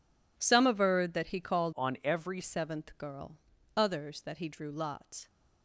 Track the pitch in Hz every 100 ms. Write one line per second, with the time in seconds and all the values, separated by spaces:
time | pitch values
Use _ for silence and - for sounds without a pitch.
0 | _ _ _ _ - 240 262 208 196 185
1 | 180 165 160 185 - 180 170 160 131 131
2 | 143 165 170 185 - 180 156 156 - -
3 | 147 139 156 156 _ _ _ - 214 165
4 | 147 151 - 147 165 - 151 147 156 -
5 | - - - _ _ _